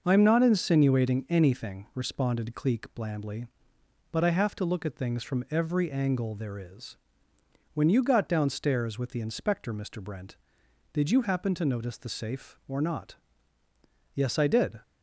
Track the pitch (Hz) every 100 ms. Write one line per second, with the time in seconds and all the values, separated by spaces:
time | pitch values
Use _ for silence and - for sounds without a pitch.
0 | 175 196 208 233 247 208 - 160 143 131
1 | 127 127 - 170 151 120 107 95 101 -
2 | 123 - 127 117 113 - 139 113 - -
3 | 110 107 104 107 120 _ _ _ _ _
4 | _ 160 170 170 202 - 175 175 156 -
5 | 123 120 - 127 123 160 165 180 180 135
6 | 135 127 113 104 107 101 90 98 - -
7 | _ _ _ _ _ _ _ - 151 226
8 | 247 240 - 165 143 - 151 127 117 107
9 | 123 120 110 - - 196 - 107 104 -
10 | 98 95 95 - _ _ _ _ _ 151
11 | 147 247 208 185 202 180 160 120 120 -
12 | 117 - 110 135 - _ - 135 160 135
13 | 90 - _ _ _ _ _ _ _ _
14 | _ - 135 - 147 233 156 110 _ _